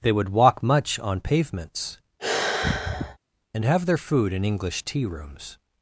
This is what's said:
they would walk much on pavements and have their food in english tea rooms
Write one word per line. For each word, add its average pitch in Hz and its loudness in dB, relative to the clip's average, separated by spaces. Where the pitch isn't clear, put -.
they 120 4
would 104 2
walk 117 6
much 135 0
on 98 -2
pavements - -4
and 110 -2
have 175 2
their 170 2
food 110 0
in 95 0
english 95 -2
tea 139 -2
rooms 73 -10